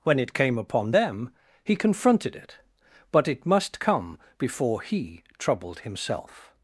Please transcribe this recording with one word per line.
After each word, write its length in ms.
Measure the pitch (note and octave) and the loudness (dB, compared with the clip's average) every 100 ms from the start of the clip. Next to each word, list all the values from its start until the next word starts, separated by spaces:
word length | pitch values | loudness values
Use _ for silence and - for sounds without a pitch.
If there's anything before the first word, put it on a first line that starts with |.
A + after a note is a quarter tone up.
When 140 | D#3+ C#3 | 2 2
it 160 | A#2+ | 0
came 240 | - C3+ A#2 | 0 2 0
upon 360 | G#2 A#2+ G#2 | -2 -2 2
them, 420 | F3+ A3 G2+ B2 _ _ _ | 2 2 -6 -10 _ _ _
he 100 | - | -4
confronted 600 | G3 A3 G3 B3 A3+ - - | 0 0 2 4 4 0 -10
it, 220 | - - _ _ _ _ _ | -20 -20 _ _ _ _ _
but 160 | D#3+ D3 | 2 2
it 180 | B2+ | -4
must 360 | E3+ G3 - - | 2 2 2 -2
come 400 | - E3 F2 E2 _ _ | 0 0 -2 -16 _ _
before 440 | B2+ - B2+ A2 | -6 -2 -2 -2
he 420 | - G#3 D#2+ E2 _ _ | -4 -6 -6 -14 _ _
troubled 440 | - G#2+ F2+ E2+ | -2 -2 -4 -12
himself. 720 | A2+ G2 - G#2+ - - - _ | -12 -10 -6 -6 -8 -20 -20 _